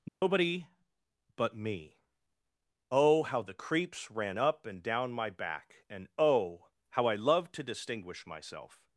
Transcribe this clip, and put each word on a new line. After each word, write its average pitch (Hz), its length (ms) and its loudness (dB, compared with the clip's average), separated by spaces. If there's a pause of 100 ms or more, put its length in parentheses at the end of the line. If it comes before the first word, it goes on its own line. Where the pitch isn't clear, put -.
Nobody 180 600 0 (680)
but 117 200 -2
me. 104 420 -8 (920)
Oh, 151 320 6
how 127 180 -2
the 95 120 -12
creeps - 580 -4
ran 104 260 -2
up 143 280 0
and 98 160 -10
down 120 300 -2
my 113 180 -4
back! 85 600 -10
and 95 180 -12 (120)
oh! 110 480 2 (220)
how 120 180 2
I 107 80 2
loved 156 380 2
to 151 100 -8
distinguish 107 600 -8
myself! 78 600 -14 (100)